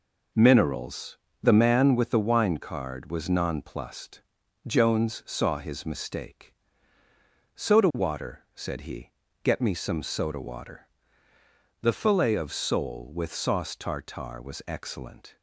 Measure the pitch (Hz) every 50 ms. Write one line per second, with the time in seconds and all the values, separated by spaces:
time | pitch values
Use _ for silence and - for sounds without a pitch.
0 | _ _ _ _ _ _ _ 110 113 123 131 117 90 71 67 58 62 - - -
1 | - - - _ _ _ _ _ - 123 104 107 117 120 120 127 135 139 127 117
2 | 117 - - 113 104 110 117 117 110 95 82 73 - - 92 73 65 65 65 65
3 | 65 - 80 82 78 87 90 90 87 85 80 73 - - - 78 65 62 - -
4 | - - - - _ _ _ _ _ _ _ _ _ 120 - 131 117 113 113 110
5 | 113 110 - - _ - - - 120 90 76 73 73 78 71 - - 80 73 -
6 | - - - 80 64 50 - _ - _ _ _ _ _ _ _ _ _ _ _
7 | _ _ _ _ _ _ _ _ _ _ _ - - - 208 220 208 175 - 117
8 | 95 80 76 71 69 64 - - _ _ _ - - - 69 65 71 82 64 58
9 | 60 _ _ _ _ _ _ _ _ 131 110 - 127 107 87 - - - 90 78
10 | 73 - - - 87 78 71 71 64 60 62 60 - - 87 - _ _ _ _
11 | _ _ _ _ _ _ _ _ _ _ _ _ _ _ _ _ - 117 110 -
12 | - 220 202 190 147 117 107 90 78 73 - - - - 123 90 73 64 60 60
13 | 60 64 78 85 85 80 - - - 123 107 90 85 - - _ - - 76 73
14 | - - - - 65 60 58 58 60 67 71 - - - 80 76 - - - -
15 | 64 58 - 58 - - _ _